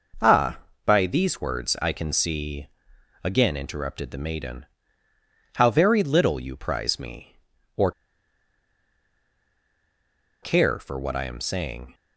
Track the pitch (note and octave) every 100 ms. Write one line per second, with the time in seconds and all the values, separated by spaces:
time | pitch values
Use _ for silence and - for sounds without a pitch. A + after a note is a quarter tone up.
0 | _ - - F#2 C2 - _ _ - G#2
1 | F#2 C3 F#3+ - C#2+ B1 A#1 - E2 D#2+
2 | D#2 D2+ E2+ D#2 D2 C#2+ C#2+ _ _ -
3 | _ _ F#2 F#2+ A2+ C#2+ C#2 D2+ C#2 -
4 | C#2 C#2 D#2 D#2+ B1+ B1+ - _ _ _
5 | _ _ _ _ _ - B2 A2+ F#3+ A3+
6 | D3+ D3+ C3 C#2 B1+ B1+ - B1 A1+ -
7 | B1 A1+ - _ _ _ _ - F#2+ -
8 | _ _ _ _ _ _ _ _ _ _
9 | _ _ _ _ _ _ _ _ _ _
10 | _ _ _ _ - F3 G2+ A1 - C2+
11 | C2+ C2 C2 A#1+ - F#2 D2+ A#1 B1+ _
12 | _